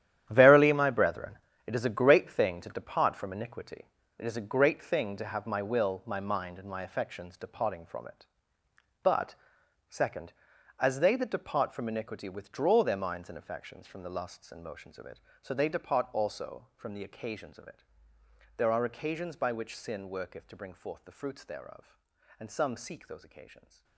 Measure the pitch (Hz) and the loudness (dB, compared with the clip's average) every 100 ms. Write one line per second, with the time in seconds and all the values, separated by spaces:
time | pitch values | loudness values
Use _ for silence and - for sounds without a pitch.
0 | _ _ _ 110 131 143 147 147 139 113 | _ _ _ 10 12 12 10 4 0 4
1 | 87 - - - _ _ - 113 120 101 | 2 2 -12 -16 _ _ -6 -2 -2 4
2 | 123 160 - - 101 87 - - - - | 8 8 6 0 0 0 -8 -10 -6 0
3 | 135 - 98 95 120 - - - - _ | 0 0 -8 -8 -8 -10 -14 -16 -18 _
4 | _ - 113 110 104 131 143 151 - 165 | _ -10 -6 -6 -4 4 4 2 -4 -4
5 | 107 98 104 104 113 104 101 120 101 95 | -2 -6 -6 -6 -4 -4 -2 0 0 -2
6 | 117 98 98 101 90 90 98 95 90 - | -6 -8 -4 -4 -4 -12 -10 -10 -8 -6
7 | 120 - 87 - - - 110 87 82 58 | -6 -10 -14 -14 -16 -4 -4 -4 -10 -12
8 | 60 - - _ _ _ _ _ _ _ | -12 -18 -20 _ _ _ _ _ _ _
9 | 190 - - - _ _ _ _ _ - | 0 0 -4 -12 _ _ _ _ _ -4
10 | 131 - 82 _ _ _ - - 131 131 | -4 -4 -16 _ _ _ -20 -2 0 4
11 | 175 240 254 185 - 151 - - 117 110 | 2 2 -2 -6 -2 0 0 -2 -4 -6
12 | 110 107 98 98 - - 151 233 147 95 | -6 -10 -10 -10 -12 -2 2 4 2 -2
13 | 92 87 87 80 - 82 - - 92 98 | -4 -6 -10 -16 -12 -12 -12 -20 -18 -14
14 | 90 90 90 - - 82 82 73 - - | -8 -8 -10 -16 -20 -16 -14 -14 -18 -18
15 | 65 - _ _ - 131 151 160 - 131 | -18 -20 _ _ -8 -2 -2 -2 -2 -2
16 | - - 104 - 73 - 117 _ 117 101 | 0 -2 -4 -4 -12 -12 -20 _ -12 -10
17 | 95 - 120 104 80 - - - _ _ | -12 -10 -10 -10 -14 -18 -20 -20 _ _
18 | - _ _ _ - - 117 117 120 - | -20 _ _ _ -20 -2 0 2 -2 -4
19 | 156 160 175 135 123 113 110 - - 104 | -8 -6 -8 -4 -4 -4 -8 -10 -10 -10
20 | 98 92 90 90 - 95 95 87 101 80 | -8 -8 -8 -12 -16 -14 -14 -12 -12 -12
21 | - - 143 135 - 71 - - _ _ | -16 -10 -10 -10 -14 -14 -12 -18 _ _
22 | _ _ _ - 110 - 147 117 - 127 | _ _ _ -18 -12 -4 -4 -4 -12 -16
23 | - 80 - - - - _ _ _ | -14 -16 -16 -20 -20 -20 _ _ _